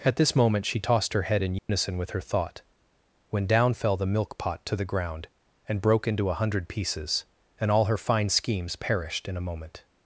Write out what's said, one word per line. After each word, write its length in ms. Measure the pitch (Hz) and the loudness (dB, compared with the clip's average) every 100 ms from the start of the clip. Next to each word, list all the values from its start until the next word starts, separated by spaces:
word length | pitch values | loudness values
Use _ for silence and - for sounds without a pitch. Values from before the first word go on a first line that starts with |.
At 120 | 139 | 2
this 200 | 127 156 | 2 2
moment 300 | 135 117 104 | 4 4 2
she 140 | - 107 | -2 -4
tossed 340 | - 117 - | 2 2 2
her 100 | 104 | -2
head 200 | 90 107 | 2 0
in 100 | 95 | 0
unison 440 | 92 - 98 - 90 | -2 -2 -2 -2 -4
with 140 | 90 | -4
her 100 | 95 | -6
thought, 420 | - 101 85 - _ _ _ _ _ _ _ | -2 -2 -2 -10 _ _ _ _ _ _ _
when 160 | 104 | -2
down 280 | 95 110 123 | 2 4 4
fell 240 | 120 110 95 | 2 0 0
the 100 | 95 | 0
Milk 300 | 104 104 - | 0 -2 -4
pot 280 | 92 82 | -4 -4
to 100 | - | -4
the 100 | 101 | -4
ground, 420 | 95 98 87 80 85 _ _ _ - | -2 -2 -2 -6 -12 _ _ _ -4
and 140 | 104 | 0
broke 260 | 107 110 - | 4 4 2
into 220 | 107 98 | 0 0
a 60 | |
hundred 320 | 82 107 98 85 | 0 0 -2 -4
pieces, 580 | - 92 - 80 - - _ _ _ | -6 -4 -6 -4 -6 -6 _ _ _
and 100 | 104 | 2
all 160 | 107 | 4
her 120 | 107 110 | 4 0
fine 320 | - 110 104 | 0 0 2
schemes 460 | - - 101 87 | 0 0 -4 -4
perished 540 | - - 104 80 - - | -8 -2 -2 -2 -6 -6
in 80 | 90 | -6
a 40 | |
moment. 440 | 90 82 80 - _ _ | -6 -8 -10 -16 _ _